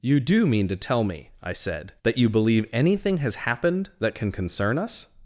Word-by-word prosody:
"You 140 +4 +3
do 195 - +3
mean 105 -7 +2
to 95 - -3
tell 115 +5 0
me," 85 - -6
I - - -5
said, - - -4
"that 115 +2 +1
you 120 -2 +5
believe 110 0 +3
anything 190 - +2
has 145 -5 -2
happened 175 +11 -1
that 110 -1 -1
can 105 -2 -3
concern 90 -2 -1
us?" - - -4
115 Hz, 205 wpm, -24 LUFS, 105-160 Hz, -, you